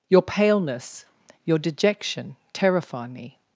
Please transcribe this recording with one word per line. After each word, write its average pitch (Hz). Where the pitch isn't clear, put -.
Your 185
paleness, 196
your 160
dejection, 156
terrify 170
me. 127